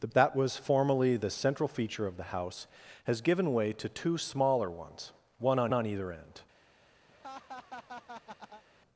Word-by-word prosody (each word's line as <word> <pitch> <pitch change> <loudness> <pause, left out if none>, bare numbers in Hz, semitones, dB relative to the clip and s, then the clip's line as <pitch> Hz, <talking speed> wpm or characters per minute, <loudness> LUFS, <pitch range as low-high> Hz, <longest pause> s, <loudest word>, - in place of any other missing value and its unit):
The - - -4
that 130 +1 +6
was 135 -2 +1
formerly 135 -2 +3
the 105 -3 -2
central 140 +8 0
feature 115 -6 -4
of 95 -1 -8
the 95 +1 -8
house, 90 0 -7 0.4
has 120 -1 -1
given 175 -3 +2
way 110 -2 +1
to 110 - -7
two 170 0 -2
smaller 135 - +1
ones, 85 -1 -13 0.2
one 130 +2 +2
on 120 0 +2
on 120 -3 +2
either 100 -3 -5
end. 80 -2 -17
120 Hz, 145 wpm, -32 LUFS, 105-135 Hz, 0.4 s, that